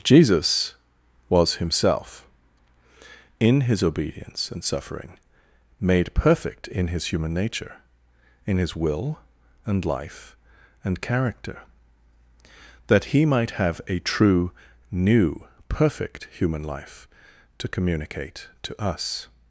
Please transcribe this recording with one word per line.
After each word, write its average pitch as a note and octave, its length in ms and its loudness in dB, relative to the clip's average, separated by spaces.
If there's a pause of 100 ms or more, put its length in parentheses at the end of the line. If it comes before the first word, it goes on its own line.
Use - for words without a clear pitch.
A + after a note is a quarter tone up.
Jesus A#2+ 720 4 (540)
was F2 260 2
Himself, - 720 -4 (1120)
in B2 220 4
His A#2+ 220 0
obedience - 680 -4
and - 120 -10
suffering, - 560 -8 (600)
made F2+ 340 2
perfect - 540 0
in F2+ 200 -2
His E2 200 -4
human D#2+ 260 -2
nature, - 440 -6 (680)
in G2 120 0
His F2 180 -2
will D#2+ 440 -2 (460)
and G2 200 -2
life C#2+ 500 -6 (480)
and F#2 180 -2
character, B2 600 -4 (1300)
that G#2 180 4
He D3 200 4
might B2 260 2
have F2 360 0
a F#2 120 -2
true, F2+ 520 2 (400)
new, F#2+ 560 2 (220)
perfect - 600 -2
human D#2+ 320 -2
life C#2+ 440 -12 (520)
to - 80 -8
communicate D#2+ 800 -4 (140)
to - 180 -12
us. - 460 -6 (240)